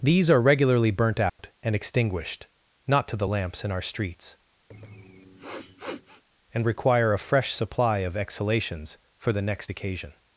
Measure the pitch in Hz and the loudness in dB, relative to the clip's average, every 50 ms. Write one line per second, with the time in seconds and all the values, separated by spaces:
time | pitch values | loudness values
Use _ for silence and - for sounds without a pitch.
0 | - 139 170 185 180 160 160 123 117 135 147 135 143 127 127 120 117 110 98 - | 4 4 4 4 6 6 6 6 6 6 6 6 4 4 4 4 4 2 2 2
1 | 117 113 107 - 107 - _ _ - - _ _ - 117 107 104 - - - 127 | 0 2 2 0 -2 -2 _ _ -20 -20 _ _ -4 -2 -2 -2 -2 -2 0 0
2 | 117 107 92 85 78 - - - - _ _ _ _ _ _ _ _ - 135 143 | 0 0 -2 -4 -6 -8 -10 -12 -14 _ _ _ _ _ _ _ _ 0 0 0
3 | - - - 101 104 95 104 101 92 90 - - - 104 95 92 - - - - | 0 -2 -4 -2 -2 -2 0 -2 -2 -4 -6 -6 -6 -4 -4 -4 -6 -6 -4 -4
4 | 107 87 87 - - - - _ _ _ _ _ _ _ - - - - - - | -6 -6 -6 -10 -14 -14 -14 _ _ _ _ _ _ _ -20 -20 -20 -20 -20 -20
5 | - 95 92 - - - - - - - - - - - - _ - - - - | -20 -20 -20 -20 -20 -20 -20 -20 -16 -14 -14 -14 -14 -18 -20 _ -10 -10 -10 -10
6 | _ _ - - _ _ _ _ _ _ - 117 110 117 107 - - 135 123 120 | _ _ -20 -20 _ _ _ _ _ _ -4 -2 0 0 -2 2 2 2 4 4
7 | 117 110 104 98 - - - 135 123 - - - 113 - - - 123 113 107 101 | 4 2 2 0 0 0 0 0 2 0 -2 -2 -4 -2 0 0 2 2 2 0
8 | 92 90 87 104 98 - - - 104 104 113 117 - - 92 78 76 - - _ | -2 -2 -4 -4 -4 -4 -4 -2 0 0 0 0 0 -4 -8 -8 -8 -10 -12 _
9 | _ _ _ _ - 120 104 101 98 104 101 - - - 98 - - 98 92 87 | _ _ _ _ -2 -2 0 0 -2 -2 -4 -4 -6 -10 -10 -8 -6 -6 -6 -6
10 | - 71 - _ _ _ _ | -10 -14 -18 _ _ _ _